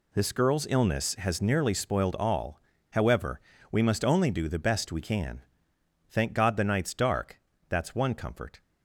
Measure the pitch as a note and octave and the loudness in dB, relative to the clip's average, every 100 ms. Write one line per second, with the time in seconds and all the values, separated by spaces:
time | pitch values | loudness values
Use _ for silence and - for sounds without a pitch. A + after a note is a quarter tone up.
0 | _ G#2+ G2+ - B2+ D3+ - C3 A2 C#2 | _ -2 -2 2 2 2 0 2 2 0
1 | - - G2 E2+ G2 D3 C3+ F#2 - G2+ | -4 -4 -4 -2 0 2 0 -2 -2 0
2 | F#2 - A2 E2+ A#1 - _ _ _ A2 | 0 0 -2 -2 -4 -14 _ _ _ 2
3 | A2 A#2+ D#2+ B1 _ - - G#2 A2+ G#2 | 4 2 0 -8 _ -20 -4 2 2 2
4 | A#2 F3 E3 E2 D#2+ E2 A2 G#2+ - E2 | 2 4 2 0 -2 -2 0 -2 -2 -6
5 | - G#2+ C#2+ A#1 _ _ _ _ _ _ | -4 -4 -4 -8 _ _ _ _ _ _
6 | _ - A2+ - A2 G#2+ G#2 G2+ F2 - | _ -2 0 2 2 2 2 0 -2 -2
7 | B2 C#2 - - _ _ _ F2+ - A2 | 0 0 -4 -16 _ _ _ -4 -2 -2
8 | C3 A#2 - - A#1 - _ _ | -2 -2 -8 -10 -14 -14 _ _